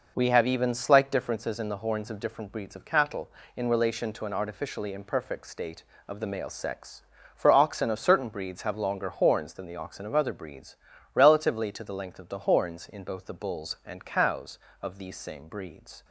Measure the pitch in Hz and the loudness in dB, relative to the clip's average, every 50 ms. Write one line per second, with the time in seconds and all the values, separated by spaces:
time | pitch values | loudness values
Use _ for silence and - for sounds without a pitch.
0 | _ _ _ 127 123 123 123 123 113 127 127 120 123 123 117 - - - 143 135 | _ _ _ 0 2 6 8 6 6 6 2 2 2 0 0 -2 6 8 8 8
1 | 135 - - 127 - - 117 107 - 120 107 110 110 104 104 98 110 113 110 107 | 8 6 0 0 2 0 -4 -2 -2 -4 -4 -2 -4 -4 -4 -2 -2 -2 -2 -2
2 | 104 - 110 101 117 107 - - 107 101 - 113 101 95 - 95 - - - 156 | -2 -6 -6 -4 -4 -6 -4 -6 -10 -6 -6 -8 -8 -8 -10 -16 -10 0 2 2
3 | 147 147 - 87 76 - - - - - _ - 123 120 117 113 117 117 113 - | 2 2 -2 -8 -8 -8 -14 -20 -20 -14 _ -4 0 2 2 4 2 2 0 -2
4 | 120 110 107 - 110 101 101 95 107 104 101 - 143 131 - 120 104 101 95 101 | -6 -6 -4 -6 -6 -4 -2 -2 -4 -4 -4 -8 -8 -6 -4 -6 -6 -4 -6 -8
5 | 98 - - 127 - - 92 - - - - - 90 82 80 - - _ - - | -6 -2 -2 -2 -2 -2 -8 -8 -8 -14 -8 -8 -8 -8 -8 -12 -18 _ -20 -20
6 | _ - 101 104 110 101 98 92 73 67 - - - 78 64 - - - - - | _ -12 -8 -6 -4 -4 -4 -4 -6 -8 -8 -6 -6 -6 -8 -8 -14 -20 -20 -20
7 | _ _ _ - - - - - - 151 117 135 151 156 - - 143 117 110 - | _ _ _ -20 -20 -20 -20 0 2 4 6 6 4 2 0 -4 -2 -2 -2 0
8 | - - 185 147 131 110 101 104 95 92 92 - - 113 101 107 104 98 101 98 | 2 2 2 2 2 -6 -6 -6 -6 -6 -8 -6 -6 -6 -4 -2 -4 -4 -4 -4
9 | 98 92 - - 185 160 120 92 76 78 - - 95 85 85 85 80 - - - | -6 -8 -2 2 4 4 4 2 -2 -6 -10 -12 -12 -10 -8 -8 -8 -10 -10 -10
10 | 98 107 123 151 143 127 98 - 82 76 71 67 - - - _ _ - - - | -8 0 0 0 0 0 -4 -8 -10 -12 -12 -14 -16 -18 -20 _ _ -20 -20 -20
11 | - _ _ 123 135 151 156 151 - 156 120 110 110 104 98 - 110 - 98 95 | -20 _ _ 8 10 10 8 8 4 0 0 0 -2 -4 -4 -8 -8 -6 -6 -6
12 | 95 92 - - 90 - 98 98 - - 180 135 98 85 85 85 - - - 101 | -6 -8 -10 -14 -10 -8 -8 -4 2 4 4 4 4 0 -6 -10 -14 -12 -12 -10
13 | 95 - 95 92 - - 95 90 - 98 90 80 78 80 - _ _ - 87 92 | -8 -8 -8 -8 -8 -12 -10 -6 -6 -6 -6 -6 -8 -10 -12 _ _ -14 -14 -12
14 | - - - 185 170 113 80 67 69 - - _ - - - _ - 95 98 98 | -12 -4 0 2 2 2 0 -4 -8 -14 -18 _ -20 -20 -14 _ -8 -8 -8 -8
15 | 98 92 98 - - 90 80 71 73 82 - 104 95 87 80 - - - - - | -10 -10 -10 -10 -10 -10 -10 -10 -12 -10 -8 -8 -8 -10 -12 -16 -20 -20 -20 -20
16 | _ _ | _ _